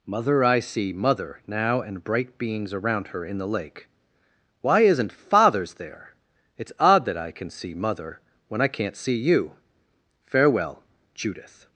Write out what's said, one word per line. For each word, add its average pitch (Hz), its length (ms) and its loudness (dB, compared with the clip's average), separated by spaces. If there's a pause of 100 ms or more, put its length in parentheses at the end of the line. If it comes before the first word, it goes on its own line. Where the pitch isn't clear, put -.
"Mother 123 380 0
I 123 160 4
see 101 340 -4
Mother, 95 540 -2
now, 113 340 -2
and 95 220 -10
bright 123 340 -4
beings 107 360 -6
around 101 340 -2
her 87 180 -8
in 98 120 -6
the 95 100 -4
lake. 101 400 -6 (760)
Why 160 200 4
isn't 156 300 4
fathers 196 640 2
there? - 380 -16 (440)
It's - 220 -10
odd 170 260 6
that 92 120 -2
I 82 140 -6
can 87 180 -10
see - 240 -10
Mother, 87 460 -4 (280)
when 110 140 -2
I 135 60 4
can't 107 280 -4
see 127 200 -2
you! 120 380 0 (720)
Farewell, 120 580 2 (300)
Judith." - 600 -10